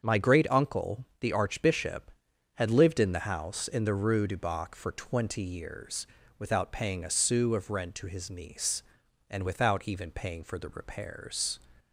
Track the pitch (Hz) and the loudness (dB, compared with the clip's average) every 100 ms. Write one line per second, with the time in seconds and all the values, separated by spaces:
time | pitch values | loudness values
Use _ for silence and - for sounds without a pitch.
0 | 110 107 123 147 156 131 143 95 85 104 | 4 4 8 6 6 2 2 -2 -4 -6
1 | - _ 120 101 101 - 160 - - - | -10 _ 0 2 0 4 2 4 -4 -6
2 | - - _ _ _ - 113 117 165 147 | -12 -20 _ _ _ -2 4 8 6 6
3 | 101 85 104 87 80 - - 127 107 98 | 2 2 -2 -4 -6 -6 -4 0 0 2
4 | 107 110 101 95 87 82 82 - - - | 2 2 0 -2 -4 -4 -6 -8 -8 -8
5 | - 123 110 - 92 90 82 - - - | -4 -2 -2 -4 -6 -8 -10 -12 -10 -10
6 | - - - _ 104 98 92 - 107 92 | -10 -18 -20 _ 0 0 0 -4 -4 -4
7 | 82 - - 120 120 110 - 101 87 - | -2 0 2 4 4 0 -2 -4 -4 -8
8 | 95 92 87 87 80 - - - - _ | -8 -8 -8 -12 -12 -4 -2 -2 -8 _
9 | _ _ _ 101 92 - 117 98 - 92 | _ _ _ -4 -4 2 2 2 -2 -6
10 | 85 - 92 82 80 90 82 - - - | -6 -6 -6 -6 -8 -8 -8 -10 -10 -10
11 | 104 - - - - - - - _ | -10 -12 -10 -4 -4 -6 -14 -20 _